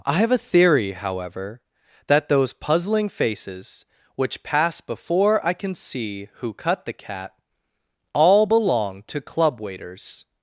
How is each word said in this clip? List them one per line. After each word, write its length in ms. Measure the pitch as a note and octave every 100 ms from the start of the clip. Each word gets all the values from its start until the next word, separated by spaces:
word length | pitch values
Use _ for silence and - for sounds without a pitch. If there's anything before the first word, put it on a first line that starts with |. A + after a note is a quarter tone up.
I 80 | -
have 180 | D#3+ A3
a 60 | B3
theory, 560 | - F3 F3+ C#3+ G2+
however, 680 | F2+ G2 F#2+ F2+ F#2+ G2 A#2 _ _ _ _ -
that 200 | D3 -
those 240 | C#3+ C3
puzzling 560 | - - E3 F3+ G#3+ G#3
faces, 760 | - A#2+ G#2+ - F#2 F#2+ - - _ _
which 280 | - C3 -
pass 380 | - D3 E3+ -
before 640 | - A2 - F3 G3+ G#3+
I 80 | E3+
can 200 | F3+ F#3+
see 560 | F3+ - C3 A2 G2 G2+
who 180 | - A#2+
cut 320 | G2+ D#3+ F#3+
the 80 | -
cat, 400 | - - F#2+ F#2+ _ _ _ _ _ _ _ _
all 320 | C#3+ E3 G3+
belong 600 | G#3 A3+ G#3 A#2+ G2+ F#2+ -
to 140 | D3
club 400 | - - D#3+ A#2
waiters. 640 | G#2 F#2 F2+ F#2 - - - _